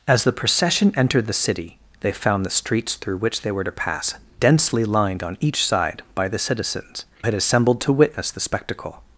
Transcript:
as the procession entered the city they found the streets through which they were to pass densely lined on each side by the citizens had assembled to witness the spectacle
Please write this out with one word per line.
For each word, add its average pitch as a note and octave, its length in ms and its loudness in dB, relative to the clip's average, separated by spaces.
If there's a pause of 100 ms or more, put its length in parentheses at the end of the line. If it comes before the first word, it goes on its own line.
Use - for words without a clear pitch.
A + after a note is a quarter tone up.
as B2+ 160 4
the B2+ 80 4
procession - 640 0
entered C3 300 2
the A2 60 -4
city F2 440 -4 (240)
they G#2 100 0
found G2 340 0
the F#2 40 -6
streets - 460 -2
through F#2+ 220 -6
which A2+ 240 -4
they A2 100 -4
were G2 120 -4
to F#2 80 -4
pass - 440 -6 (260)
densely B2 420 4
lined G#2 400 0
on F2 160 -8
each - 260 -2
side F2 360 -2 (140)
by F#2+ 120 0
the G2+ 120 -4
citizens - 680 -6 (140)
had A2+ 140 0
assembled A#2+ 480 2
to C#3 100 2
witness C#3 400 2
the - 80 -12
spectacle - 640 -6 (140)